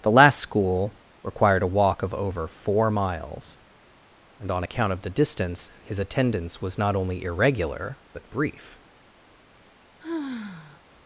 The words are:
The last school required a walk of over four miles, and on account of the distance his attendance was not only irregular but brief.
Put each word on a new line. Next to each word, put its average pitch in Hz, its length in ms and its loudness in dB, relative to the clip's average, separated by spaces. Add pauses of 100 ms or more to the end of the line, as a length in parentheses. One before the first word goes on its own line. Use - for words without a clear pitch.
The 110 80 2
last 135 280 10
school 95 560 0 (260)
required 98 400 2
a 95 60 0
walk 98 340 2
of 98 140 -6
over 90 320 -6
four 107 420 -2
miles, 95 680 -4 (800)
and 98 100 -8
on 92 140 -2
account 98 320 -2
of 90 80 -6
the 95 80 -8
distance 95 760 0
his 101 160 -8
attendance 101 640 -2
was 95 160 -6
not 101 180 0
only 92 260 -4
irregular 92 760 -4 (160)
but - 160 -18
brief. - 500 -8 (2250)